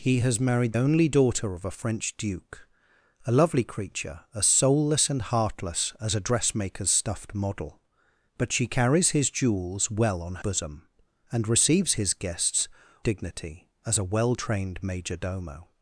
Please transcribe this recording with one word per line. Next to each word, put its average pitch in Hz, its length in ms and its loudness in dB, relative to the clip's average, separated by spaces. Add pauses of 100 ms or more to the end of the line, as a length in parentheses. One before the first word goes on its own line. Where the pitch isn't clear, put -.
He 127 200 2
has 123 200 0
married 123 360 2
only 151 340 4
daughter 123 460 2
of 85 100 -10
a 95 60 -4
French - 480 -6
Duke - 500 -6 (600)
a 117 40 0
lovely 139 320 4
creature, - 580 -10 (120)
as 104 140 0
soulless 147 640 4
and 135 100 0
heartless 104 800 -2
as 107 140 -2
a 107 40 0
dressmaker's 101 720 -2
stuffed - 460 -2
model; 98 440 -6 (560)
but 123 160 -2
she 123 140 0
carries 135 460 4
his 143 180 2
jewels 98 600 0
well 101 320 0
on 90 200 -8
bosom, 85 440 -4 (440)
and 113 160 0
receives 151 460 4
his 101 200 -2
guests - 540 -4 (340)
dignity 87 680 -6 (160)
as 113 140 0
a 95 80 -2
well 117 300 2
trained 95 440 -4
major 92 360 -6
domo. 90 500 -8 (140)